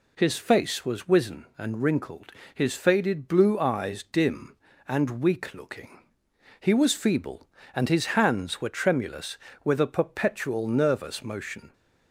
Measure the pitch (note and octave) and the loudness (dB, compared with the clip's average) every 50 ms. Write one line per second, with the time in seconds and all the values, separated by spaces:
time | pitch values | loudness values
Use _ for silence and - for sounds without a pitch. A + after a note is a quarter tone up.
0 | _ _ _ - F3+ D#3 - - - - A#3 G#3 - - - - - B2+ A#2+ G#2 | _ _ _ 0 0 0 0 -4 2 4 4 4 4 0 -8 -6 -4 -6 -6 -6
1 | - - F#3 F3+ B2+ G#2+ D2+ C#2+ - _ _ - G#2 A2 A2 A2 B2+ D#3 D#3 C#3 | 2 4 4 4 4 0 -10 -14 -16 _ _ -10 -8 -6 -4 -2 0 0 0 0
2 | - - F2 - - - - - - - _ - D3 B2+ - - - F3+ F#3 G3+ | -2 -6 -16 -18 -18 -20 -20 -20 -20 -18 _ -2 -2 -2 -2 2 2 2 2 4
3 | F3+ G3 G3 D#3 C3 _ E3+ F3+ G3 G#3 G#3+ G3 D#3+ C3 A2+ G2+ F#2+ G2 G2+ G2 | 0 -2 -4 -4 -4 _ 6 6 6 6 4 2 0 0 0 0 -4 -6 -6 -8
4 | - _ - E3 D#3+ B2+ D#2+ - - - - _ _ _ _ _ _ - B2+ C#3+ | -12 _ 0 2 2 2 0 -2 -14 -20 -20 _ _ _ _ _ _ -4 0 0
5 | D3 B2+ A#2+ A#2 C3+ F3 F#3 - - - - - C#2 _ - - - - - - | 0 0 -2 0 0 0 0 0 -6 -14 -14 -18 -16 _ -16 -16 -16 -18 -20 -20
6 | _ _ _ _ _ _ _ _ _ - - _ - F#3 G#3+ A#3+ D4+ C#4+ - - | _ _ _ _ _ _ _ _ _ -20 -20 _ 0 2 4 4 4 2 0 0
7 | - G#3+ F3+ B2+ - C2+ B1+ - - _ _ - - - - B2+ B2 B2 E3 E3 | 0 0 0 0 -4 -8 -14 -14 -20 _ _ -20 -20 -8 -4 -2 0 2 2 0
8 | - - - A3+ A3+ F3 B2 G2 F2+ F2 - - B2 A2+ - - - F#3+ E3+ C3+ | 0 0 0 2 2 2 2 0 -4 -6 -8 -8 -8 -8 -6 0 2 2 2 2
9 | G#2 E2+ D2 D2 - - - - - - - - _ D3 C#3+ C3+ D3+ C3+ - - | -2 -4 -8 -12 -12 -14 -14 -16 -20 -20 -20 -6 _ -2 0 0 0 0 0 -2
10 | D#3+ - _ - - G#3 - - - C#3+ A2+ A2+ A2+ A2+ A#2 C3+ D3+ D3+ C3+ - | -2 -2 _ -2 -2 -2 -2 -2 -6 -4 -4 -4 -2 0 0 2 2 2 2 0
11 | D#2+ D2+ - - - A2 G#2+ G2+ - - - - - - _ _ _ _ _ _ | -4 -12 -12 -12 -10 -10 -10 -10 -10 -12 -14 -14 -16 -20 _ _ _ _ _ _
12 | _ _ | _ _